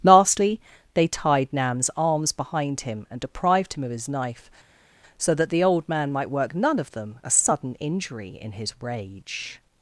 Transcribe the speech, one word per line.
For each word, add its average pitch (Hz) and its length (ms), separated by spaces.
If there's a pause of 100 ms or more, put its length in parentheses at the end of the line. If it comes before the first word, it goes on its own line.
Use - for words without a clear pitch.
Lastly, 196 560 (360)
they 165 120
tied 139 460
Nam's 127 420
arms 156 360
behind 143 500
him 107 300
and 120 80
deprived 185 540
him 143 100
of 123 80
his 117 180
knife, 127 400 (680)
so - 180
that 160 160
the 170 120
old 180 240
man 151 240
might 139 200
work 139 220
none 240 280
of 131 100
them 110 320
a - 80
sudden - 460
injury 143 640
in 107 120
his 101 300
rage. 101 760 (220)